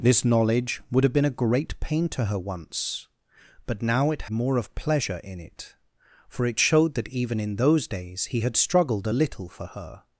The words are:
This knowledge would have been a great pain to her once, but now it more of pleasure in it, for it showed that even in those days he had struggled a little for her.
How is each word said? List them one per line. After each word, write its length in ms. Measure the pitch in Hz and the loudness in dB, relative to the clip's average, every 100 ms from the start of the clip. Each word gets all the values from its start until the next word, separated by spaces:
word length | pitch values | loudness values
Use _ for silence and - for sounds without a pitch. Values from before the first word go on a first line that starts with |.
This 240 | 120 123 | 4 4
knowledge 560 | 123 117 110 117 123 - - | 4 4 4 2 0 -8 0
would 120 | 120 | 2
have 100 | 135 | 4
been 160 | 143 143 | 2 0
a 80 | 120 | 0
great 420 | 117 127 156 - | 0 0 -2 -4
pain 300 | - 156 170 | -2 0 -2
to 160 | - | -2
her 140 | 104 101 | -2 -4
once, 680 | 92 90 - - - - - _ _ _ - - - | -6 -8 -8 -8 -8 -8 -14 _ _ _ -20 -14 -8
but 160 | 104 | -4
now 260 | 117 120 147 | 0 2 0
it 200 | 151 - | -2 -4
more 280 | 113 127 131 | -2 0 0
of 180 | 107 - | -2 -6
pleasure 460 | - 151 - 90 | 0 0 -2 -6
in 160 | 95 90 | -8 -12
it, 360 | 82 - - _ _ _ _ _ - | -12 -16 -20 _ _ _ _ _ -12
for 180 | - 123 | -2 -2
it 140 | 113 | 0
showed 340 | - 156 160 135 | 4 6 4 0
that 120 | 107 | -4
even 320 | 127 120 110 | -4 -2 -2
in 160 | 107 101 | -2 2
those 320 | 135 160 - | 4 4 0
days 380 | 92 90 92 - | -8 -8 -10 -4
he 160 | 120 | -2
had 160 | 117 - | 0 0
struggled 500 | - 180 151 104 104 | 2 2 2 0 0
a 60 | |
little 360 | 120 156 - 87 | 0 0 -2 -12
for 200 | - 85 | -12 -12
her. 380 | 101 82 - _ | -12 -12 -16 _